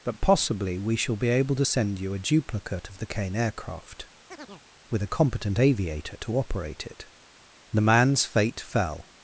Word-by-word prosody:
But - - -6
possibly 100 - +2
we 110 +3 -1
shall 115 +1 0
be 120 +3 -1
able 135 +3 +2
to 140 +1 +1
send 105 -8 +1
you 95 +1 -5
a 100 - -5
duplicate 100 - -2
of 95 -2 -18
the - - -6
Kane 100 -3 -5
Aircraft, 115 -1 -6 0.8
with 110 - -2
a 105 - -4
competent 115 - 0
aviator 95 - +1
to - - -5
operate - - -5
it." - - -15 0.6
The 105 - +3
man's 120 +5 +6
fate 110 +1 0
fell. - - -3
110 Hz, 170 wpm, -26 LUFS, 100-125 Hz, 0.8 s, man's